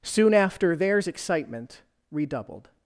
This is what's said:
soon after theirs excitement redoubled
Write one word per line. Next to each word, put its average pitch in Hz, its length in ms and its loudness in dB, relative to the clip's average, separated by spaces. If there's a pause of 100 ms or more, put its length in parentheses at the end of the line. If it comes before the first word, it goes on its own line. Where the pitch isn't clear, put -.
soon 214 300 4
after 185 420 2
theirs 196 320 0
excitement 143 760 -6 (280)
redoubled 143 600 -6 (140)